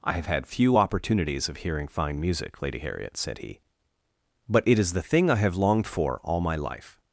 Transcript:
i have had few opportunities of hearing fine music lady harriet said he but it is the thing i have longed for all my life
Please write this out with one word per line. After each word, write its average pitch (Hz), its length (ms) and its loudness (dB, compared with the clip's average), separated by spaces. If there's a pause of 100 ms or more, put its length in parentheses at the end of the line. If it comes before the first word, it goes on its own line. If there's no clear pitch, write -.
i - 100 -2
have 82 120 -4
had 78 220 -2
few 123 300 4
opportunities 92 720 0
of 76 80 -10
hearing 76 300 -4
fine 73 340 -4
music 85 400 -4
lady 69 180 -6
harriet - 380 -8
said - 220 -8
he 50 200 -12 (880)
but 110 200 4
it 113 120 6
is 90 140 2
the 92 80 -2
thing 170 280 2
i 123 80 4
have 98 200 2
longed 104 300 2
for 71 360 -2
all 85 180 -2
my 82 140 0
life 62 440 -8 (140)